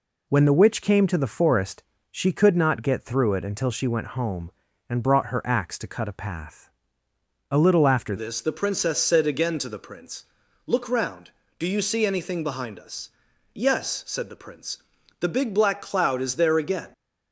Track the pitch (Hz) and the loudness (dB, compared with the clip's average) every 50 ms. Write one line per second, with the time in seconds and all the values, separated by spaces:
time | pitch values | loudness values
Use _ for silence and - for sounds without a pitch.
0 | _ _ _ _ _ _ 139 143 147 143 143 151 202 220 - - - - 208 202 | _ _ _ _ _ _ 4 4 6 6 6 6 6 6 4 2 0 2 4 4
1 | 196 180 190 160 139 117 - - 175 160 127 101 95 - - - _ _ _ _ | 4 4 2 0 0 -2 0 2 2 4 4 2 2 -2 -8 -16 _ _ _ _
2 | _ _ - - - 190 - - 208 208 175 175 165 156 135 113 113 139 131 127 | _ _ -10 -2 -2 -2 2 4 4 4 4 4 2 2 0 0 0 -2 -2 -2
3 | _ - 120 135 127 107 98 92 85 101 101 - 131 127 117 - 139 123 117 113 | _ -2 0 2 2 2 2 0 -2 -4 -4 -2 -2 -2 -2 -2 -2 -2 -2 -2
4 | - - - 127 123 110 95 87 85 82 _ _ _ _ _ _ _ _ 120 123 | -4 -6 -6 -4 -4 -2 -4 -4 -8 -10 _ _ _ _ _ _ _ _ -4 0
5 | 113 131 139 139 127 - 123 123 - - 123 110 92 - - - - - - - | 2 4 4 4 2 0 -4 -4 0 0 0 0 -2 -4 -8 -10 -10 -10 -6 -6
6 | 113 104 - - - 104 90 80 78 76 - - - _ _ _ _ _ _ _ | -6 -6 -6 -8 -8 -8 -8 -8 -10 -12 -16 -20 -20 _ _ _ _ _ _ _
7 | _ _ _ _ _ _ _ _ _ _ 143 147 160 185 175 170 147 139 131 120 | _ _ _ _ _ _ _ _ _ _ 0 4 4 4 6 6 4 4 4 2
8 | - - 101 107 113 113 120 - - 156 156 - 202 202 196 - - 170 147 - | 0 -4 -6 -4 -4 -6 -6 -4 -4 -4 -4 -2 -4 -2 -2 -2 -2 -2 0 0
9 | - - 175 165 147 151 139 127 165 170 165 143 - 123 104 101 - - 101 87 | 0 4 4 4 4 2 0 0 -2 -2 -2 -4 -6 -6 -8 -12 -12 -14 -16 -16
10 | 82 - - - _ _ _ _ _ _ _ _ _ - 202 254 - 214 247 240 | -14 -16 -16 -16 _ _ _ _ _ _ _ _ _ -2 -2 -2 0 -2 0 0
11 | 190 123 95 87 87 - _ _ _ _ _ _ 170 180 196 208 196 - - 226 | 0 -2 -6 -12 -20 -20 _ _ _ _ _ _ -4 -2 -2 0 0 0 0 0
12 | 220 202 196 185 - - 180 170 156 151 127 127 127 113 104 - - - - - | 0 0 0 -4 -4 -4 -6 -4 -4 -4 -4 -6 -8 -8 -10 -14 -16 -14 -14 -14
13 | - - _ _ _ _ _ _ _ _ _ - 220 269 262 143 - - - - | -14 -16 _ _ _ _ _ _ _ _ _ -2 0 0 0 0 -2 -6 -8 -8
14 | - - - 139 113 95 98 _ - 107 87 80 - - - - _ _ _ _ | -8 -8 -6 -6 -6 -8 -12 _ -16 -18 -18 -14 -12 -12 -12 -12 _ _ _ _
15 | _ _ _ _ - 175 151 254 277 226 190 202 214 196 190 - - - - 190 | _ _ _ _ -4 -2 0 -2 -2 0 2 2 2 2 0 -4 -8 -4 -2 0
16 | 170 143 131 127 131 131 - 156 170 160 160 160 151 143 190 165 - - _ _ | 0 0 0 -2 -4 -4 0 0 2 2 2 0 0 -2 -6 -6 -6 -12 _ _
17 | _ _ _ _ _ _ | _ _ _ _ _ _